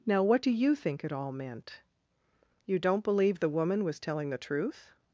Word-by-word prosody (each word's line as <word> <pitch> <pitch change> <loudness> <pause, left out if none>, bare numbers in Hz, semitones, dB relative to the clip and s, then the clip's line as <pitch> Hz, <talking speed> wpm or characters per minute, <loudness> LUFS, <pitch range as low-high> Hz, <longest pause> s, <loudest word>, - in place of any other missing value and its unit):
Now, 200 -5 +3
what 235 +6 +5
do 260 +1 +2
you 255 +5 +4
think 165 - -5
it 155 - -5
all 135 -1 -5
meant? 130 -3 -11 0.8
You 190 - 0
don't 185 +3 +1
believe 200 -3 +3
the 165 - +2
woman 170 +7 0
was 155 -3 -4
telling 150 -2 -4
the 130 - -4
truth? 145 - -5
180 Hz, 200 wpm, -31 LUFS, 145-205 Hz, 0.8 s, what